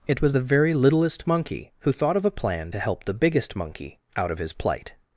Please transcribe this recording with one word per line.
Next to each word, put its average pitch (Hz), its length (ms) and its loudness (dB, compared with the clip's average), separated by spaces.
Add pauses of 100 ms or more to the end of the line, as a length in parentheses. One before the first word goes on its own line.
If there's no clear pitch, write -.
It 139 120 0
was 139 180 2
the 131 100 2
very 143 320 2
littlest 156 520 4
monkey 165 540 -2
who 139 120 0
thought 160 260 0
of 196 80 -2
a 202 100 0
plan 85 340 -4
to 101 100 -6
help 98 240 -4
the 117 100 -4
biggest 151 420 0
monkey 78 440 -10 (180)
out 90 140 -2
of 80 80 -6
his 80 140 -6
plight. - 400 -6 (240)